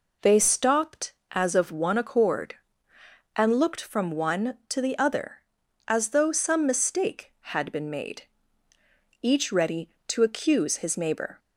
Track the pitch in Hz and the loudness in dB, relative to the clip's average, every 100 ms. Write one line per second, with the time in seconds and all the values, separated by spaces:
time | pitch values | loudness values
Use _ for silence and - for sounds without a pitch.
0 | _ _ 202 214 - - 254 294 311 - | _ _ 4 6 4 2 2 2 0 -10
1 | - _ _ 185 185 185 175 160 165 214 | -14 _ _ -2 2 2 0 -2 0 0
2 | 233 240 208 139 82 - _ _ _ _ | 0 2 4 2 -6 -16 _ _ _ _
3 | - - _ - 220 240 330 - - 220 | -20 -20 _ 2 2 4 0 -2 -6 -4
4 | 180 156 160 175 233 254 _ - 262 262 | -4 -2 -2 -2 -4 -6 _ -4 -2 0
5 | 285 - - - _ _ _ _ - 226 | 0 0 -8 -16 _ _ _ _ -2 -2
6 | 220 294 311 311 - 320 285 254 - 359 | 2 0 2 -2 0 0 0 0 -2 -2
7 | 381 - - _ - 156 143 151 151 147 | -4 -6 -20 _ -6 -6 -4 -8 -8 -8
8 | - - - _ _ _ _ _ _ _ | -10 -14 -18 _ _ _ _ _ _ _
9 | _ _ 233 285 - 185 165 165 165 _ | _ _ -2 0 0 0 0 -2 -10 _
10 | - - 226 - - 277 151 - 165 175 | -8 0 0 2 0 2 0 -4 -4 -4
11 | 160 156 - - _ | -2 -4 -6 -12 _